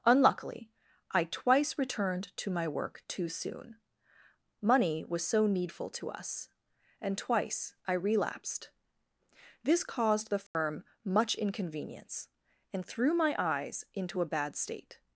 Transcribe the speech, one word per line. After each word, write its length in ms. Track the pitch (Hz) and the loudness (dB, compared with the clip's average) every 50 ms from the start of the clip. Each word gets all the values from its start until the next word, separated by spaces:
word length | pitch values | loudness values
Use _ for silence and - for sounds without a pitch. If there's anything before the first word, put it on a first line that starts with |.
| _ | _
Unluckily, 640 | 226 254 277 262 - - - - 139 - - - _ _ _ _ _ _ _ _ _ | 6 6 8 6 6 4 2 -8 -8 -8 -10 -12 _ _ _ _ _ _ _ _ _
I 140 | - 185 170 | 0 0 0
twice 520 | 170 - - - 254 254 285 294 - - | 0 -6 -2 4 4 4 4 4 0 -2
returned 580 | - 269 269 - - 202 185 180 180 202 - _ | -4 -4 -2 -2 -2 -2 0 -2 -4 -6 -8 _
to 120 | - - 190 | -8 -4 -4
my 180 | 180 175 165 | -2 -2 -2
work 360 | 160 147 139 - - _ - _ | -2 -2 -4 -4 -6 _ -14 _
too 220 | - - - 175 165 | -10 -4 -4 -4 -4
soon 480 | - - - - - - - - 226 _ _ _ _ _ _ _ _ _ - - _ _ _ _ _ _ | -4 -6 -6 -6 -8 -8 -12 -16 -18 _ _ _ _ _ _ _ _ _ -20 -20 _ _ _ _ _ _
(money 460 | - 208 247 269 208 165 156 160 175 | 4 4 6 6 6 2 0 -2 -2
was 180 | - 170 170 - | -2 -2 -2 0
so 220 | - - 214 214 | 2 2 4 4
needful 460 | 208 196 180 180 165 - - - - | 4 4 2 0 -2 -4 -8 -8 -8
to 180 | - - - - | -6 -8 -8 -6
us), 400 | - - - - - - - _ _ _ _ _ _ _ _ _ _ _ | -8 -8 -8 -8 -10 -10 -12 _ _ _ _ _ _ _ _ _ _ _
and 160 | - 196 196 | -4 -2 -2
twice 600 | 196 - - 240 208 - - - - - - _ _ _ | -2 0 0 2 2 2 0 -6 -8 -8 -12 _ _ _
I 80 | - 180 | 0 0
relapsed. 800 | 180 170 208 220 214 156 - - - _ - - - - - _ _ _ _ _ _ _ _ _ _ _ _ _ - - - - _ - | 2 2 2 2 2 2 0 -4 -8 _ -10 -10 -10 -12 -14 _ _ _ _ _ _ _ _ _ _ _ _ _ -20 -20 -20 -20 _ 2
This 200 | 247 339 339 - | 2 2 2 2
caused 480 | - - - 226 220 214 214 - - | -4 -2 0 2 2 2 2 2 -2
the 80 | 208 196 | -2 -4
firm 440 | - _ - 165 160 151 147 165 - _ _ _ _ | -4 _ -4 -2 -2 -2 -4 -6 -10 _ _ _ _
much 320 | 190 185 190 175 - - | 0 2 2 2 2 -2
inconvenience, 920 | - 208 202 196 - 185 165 156 151 139 - - - - - - - - _ _ _ _ _ _ _ _ _ - | -2 -2 -2 -2 -4 -6 -4 -4 -6 -8 -8 -10 -14 -12 -12 -12 -12 -12 _ _ _ _ _ _ _ _ _ -6
and 100 | 185 180 | -6 -6
threw 300 | - - - 247 285 330 | -6 -2 2 2 4 4
my 220 | 339 320 302 - | 4 2 2 2
eyes 480 | - 185 165 143 139 143 131 - - - _ _ | 0 0 0 0 0 -2 -6 -8 -10 -12 _ _
into 280 | 196 185 175 - 180 | -4 -4 -2 0 0
a 100 | 175 151 | 0 0
bad 240 | 165 151 147 147 143 | 0 -2 -2 -2 -4
state. 460 | - - - 160 - _ _ - - _ _ _ | -6 -6 -6 -6 -10 _ _ -20 -20 _ _ _